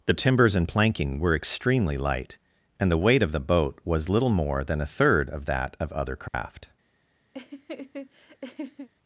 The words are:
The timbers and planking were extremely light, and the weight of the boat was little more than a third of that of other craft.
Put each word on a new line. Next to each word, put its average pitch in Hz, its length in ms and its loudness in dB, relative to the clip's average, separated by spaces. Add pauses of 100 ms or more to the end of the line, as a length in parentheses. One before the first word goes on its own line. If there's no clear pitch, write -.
The - 80 2
timbers 123 400 4
and 85 120 2
planking 92 520 0
were 82 160 2
extremely 104 600 0
light, 67 440 -4 (400)
and 95 120 2
the 82 60 4
weight 117 240 4
of 87 100 0
the 78 80 -2
boat 76 460 0
was 82 240 -2
little 117 220 2
more 73 320 0
than 76 180 -2
a 71 60 -4
third 95 420 2
of 73 160 -10
that 65 340 -4
of 76 120 -4
other 69 240 -6
craft. - 560 -12 (2250)